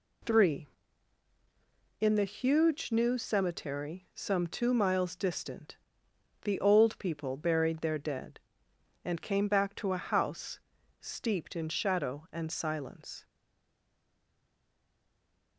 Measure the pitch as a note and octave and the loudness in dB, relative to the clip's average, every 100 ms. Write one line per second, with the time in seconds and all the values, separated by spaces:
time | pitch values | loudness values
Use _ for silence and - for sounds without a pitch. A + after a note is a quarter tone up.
0 | _ _ - A3 F#3 C#3+ D3 _ _ _ | _ _ 2 4 4 2 -10 _ _ _
1 | _ _ _ _ _ _ _ _ _ _ | _ _ _ _ _ _ _ _ _ _
2 | G#3+ G#3+ G3 - B3+ D4 E4 D#4 - A3+ | 2 2 0 0 2 4 4 2 0 2
3 | A#3+ B3 - G3+ F#3 E3+ D#3 C#3+ D3 F#3 | 2 0 0 0 0 -2 -6 -4 -4 -8
4 | _ - - F#3+ E3+ - A#3+ A#3+ G3 F#3 | _ -14 -2 0 0 0 0 2 2 2
5 | F3+ - F#3 - - B2+ D3 - _ _ | 0 -2 -4 -2 -8 -10 -14 -20 _ _
6 | _ _ _ _ - G3+ G3+ G#3 A3 - | _ _ _ _ -4 2 6 6 6 2
7 | F#3+ D3+ - C#3 E3+ D#3+ D#3+ D#3+ D#3+ D#3 | -4 -2 -4 -2 0 2 2 0 -2 -2
8 | D3 C3+ C3+ - _ _ _ _ _ _ | -2 -4 -8 -16 _ _ _ _ _ _
9 | F3 E3+ - G3+ G3+ G3+ G3 - G3 F#3 | -4 -4 0 0 2 2 0 -2 -2 -2
10 | - G3+ A#2+ E3 - - _ _ _ _ | 0 0 0 -4 -12 -14 _ _ _ _
11 | - - A#3 G3 - E3+ D#3 - G3+ F#3 | -14 -6 -2 -2 -4 -6 -4 -2 -2 0
12 | C#3 D3 D#3 E3 D#3+ - D#3 D#3 C3+ - | -2 -6 -8 -6 -6 -4 -4 -4 -6 -12
13 | - - - _ _ _ _ _ _ _ | -16 -18 -20 _ _ _ _ _ _ _
14 | _ _ _ _ _ _ _ _ _ _ | _ _ _ _ _ _ _ _ _ _
15 | _ _ _ _ _ | _ _ _ _ _